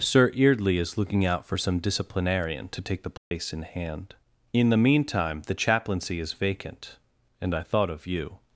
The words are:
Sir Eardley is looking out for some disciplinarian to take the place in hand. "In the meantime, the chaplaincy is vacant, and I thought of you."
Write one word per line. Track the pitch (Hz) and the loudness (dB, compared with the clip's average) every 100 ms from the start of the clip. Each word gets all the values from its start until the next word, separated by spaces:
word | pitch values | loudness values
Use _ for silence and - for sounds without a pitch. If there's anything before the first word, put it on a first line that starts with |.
Sir | - 135 123 | 4 4 4
Eardley | - 135 123 98 87 | 6 4 4 2 2
is | 85 - | 0 -2
looking | 98 101 | 0 2
out | 92 87 | 2 0
for | - 92 | -2 -4
some | - 90 | 0 0
disciplinarian | 101 - 92 95 90 92 82 76 - | -2 -4 -4 -2 0 0 -2 -6 -8
to | - | -10
take | - 95 | -6 -6
the | - | -6
place | - _ 85 - | -12 _ -8 -6
in | 80 | -8
hand. | 80 87 85 78 98 - _ _ _ | -8 -6 -6 -6 -12 -20 _ _ _
"In | 120 120 | 2 4
the | 113 | 6
meantime, | 123 147 143 104 82 78 | 6 4 2 -2 -2 -4
the | - | -6
chaplaincy | 92 - 113 - 92 - 85 | -2 2 0 0 -4 -2 -6
is | 80 | -6
vacant, | - 98 95 - - - - _ _ _ _ | -2 -4 -4 -10 -14 -18 -20 _ _ _ _
and | 90 | -2
I | 82 | -2
thought | 82 110 95 | 0 0 0
of | 78 87 | -4 -6
you." | 87 71 92 _ | -6 -6 -12 _